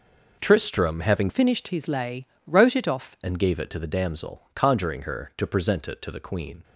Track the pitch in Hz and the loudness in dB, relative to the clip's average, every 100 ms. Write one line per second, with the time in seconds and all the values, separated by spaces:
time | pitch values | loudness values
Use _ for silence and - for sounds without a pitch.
0 | _ _ _ _ - - - - 82 82 | _ _ _ _ 4 4 4 0 0 0
1 | 85 104 98 - 254 240 - 175 151 135 | 0 2 0 2 2 0 -4 -6 -4 -4
2 | 123 123 127 _ - 170 247 262 185 131 | -4 -8 -14 _ 2 6 6 4 -2 -4
3 | - - 92 90 95 80 - 85 78 92 | -8 -8 -6 0 2 0 -4 -6 -4 -2
4 | 92 78 85 - _ - 143 120 87 69 | -2 -4 -10 -12 _ 0 2 2 0 -4
5 | 80 62 78 - 95 101 87 92 - - | -8 -8 -10 -6 -2 0 0 -2 -4 -10
6 | - 87 - 92 78 87 - | -10 -12 -8 -8 -8 -12 -20